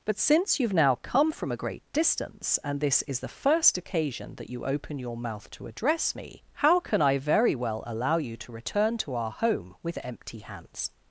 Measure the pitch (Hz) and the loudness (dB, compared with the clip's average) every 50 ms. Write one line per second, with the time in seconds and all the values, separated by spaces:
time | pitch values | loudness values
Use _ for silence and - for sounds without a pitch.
0 | _ - 202 - - - 294 330 392 - - - 254 214 196 170 147 135 127 - | _ -2 -2 -2 4 4 4 4 4 2 0 0 0 2 4 4 6 4 4 2
1 | - - - 262 302 320 294 - 180 139 123 117 - 110 - - _ _ - 302 | -2 0 2 4 4 4 0 -4 -4 -4 -4 -2 -2 -4 -4 -6 _ _ -2 0
2 | 330 - - - 95 - - - - - - - - 143 143 143 147 143 139 - | 0 0 0 -2 -6 -8 -8 -8 -4 -2 -2 -2 -2 -2 -2 0 0 2 2 0
3 | - - 131 - - - - - - 269 311 339 - - - 185 - - - 165 | 0 -2 -6 -6 -6 -8 -10 0 2 2 2 6 6 4 4 4 -8 -2 -2 0
4 | 160 143 120 - 113 110 110 - - - 123 120 117 135 139 151 - - 151 139 | 0 0 -4 -6 -8 -10 -10 -10 -10 -8 -8 -4 -2 -2 -2 -2 -2 -6 -6 -6
5 | 123 120 120 117 120 117 110 104 - - - - 117 117 113 - - 269 330 320 | -4 -4 -6 -4 -4 -4 -6 -6 -10 -14 -14 -10 -10 -10 -8 0 2 2 2 2
6 | - - - 110 90 - - - _ - _ - - 302 349 359 - - - 185 | -2 -4 -4 -6 -10 -12 -14 -18 _ -20 _ 2 4 4 4 4 2 0 2 4
7 | 151 139 139 135 139 147 156 202 240 226 151 117 123 117 110 110 - 120 113 110 | 4 4 4 2 2 2 2 4 4 2 2 2 0 -2 -2 -2 -4 -4 -4 -2
8 | 120 139 160 170 151 120 113 - - - 117 113 - - - 202 208 220 233 220 | 0 2 0 0 0 -4 -8 -10 -10 -10 -12 -10 -10 -2 0 2 2 2 0 -2
9 | - - 127 117 117 113 110 - 226 233 196 110 90 90 85 _ - - 170 - | -4 -2 -2 -2 -2 -2 -2 0 2 2 2 0 -2 -8 -16 _ -6 -4 -4 -4
10 | - 127 120 - - - - 107 - - 104 85 82 - - - - - _ _ | -6 -6 -8 -8 -10 -12 -10 -10 -10 -10 -12 -12 -12 -14 -12 -10 -10 -10 _ _
11 | _ _ | _ _